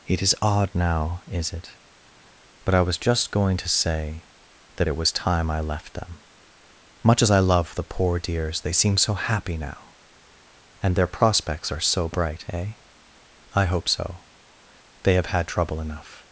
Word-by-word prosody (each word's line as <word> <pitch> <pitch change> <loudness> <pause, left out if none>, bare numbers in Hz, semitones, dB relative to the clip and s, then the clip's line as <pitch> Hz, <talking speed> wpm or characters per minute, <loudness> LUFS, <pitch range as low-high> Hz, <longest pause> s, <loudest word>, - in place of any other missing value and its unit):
"It 90 +2 -1
is 95 +1 +5
odd 100 -2 +2
now, 85 0 -1
is 85 -4 -4
it, 85 - -12 0.9
but 95 - +3
I 90 - +6
was 90 -1 0
just 120 +4 +1
going 100 -2 +1
to 90 -1 -5
say 80 -2 0 0.5
that - - 0
it - - -2
was 80 -1 +3
time 80 -2 -1
I 80 0 -2
left 75 -1 -7
them, - - -12 0.8
much 115 +1 +6
as 115 -3 +5
I 100 - +7
love 90 -4 +2
the - - -4
poor 90 -2 -2
dears. 80 -2 -4
They - - -4
seem 100 +2 +4
so 105 +2 +5
happy 100 -5 -3
now, 75 -2 -11 0.9
and 95 -3 +1
their 90 -2 +3
prospects 90 -8 +1
are 70 - -5
so 85 0 +2
bright, 85 -1 -4
eh?" 90 +5 -6 0.8
"I 100 0 +3
hope 90 -1 -1
so; - - -1 0.8
they 95 -1 +5
have 90 -2 +1
had 85 -2 -1
trouble 80 - -2
enough." 80 -1 -11
90 Hz, 175 wpm, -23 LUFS, 80-95 Hz, 0.9 s, I